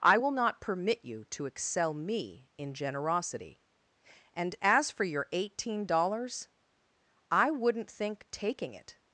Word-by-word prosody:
I 195 - +10
will 275 +6 +3
not 240 -4 +2
permit 205 +2 -1
you 110 -3 -11
to 145 - -5
excel 160 +4 0
me 155 - -5
in 140 -1 -8
generosity. 145 +5 -2 0.7
And 175 +1 -3
as 260 +9 +7
for 210 - -1
your 145 -6 -2
eighteen 205 +3 -3
dollars. 200 +9 0 0.8
I - - +6
wouldn't 235 -5 0
think 210 0 -5
taking 220 +5 -4
it! - - -17
195 Hz, 140 wpm, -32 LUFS, 155-225 Hz, 0.8 s, I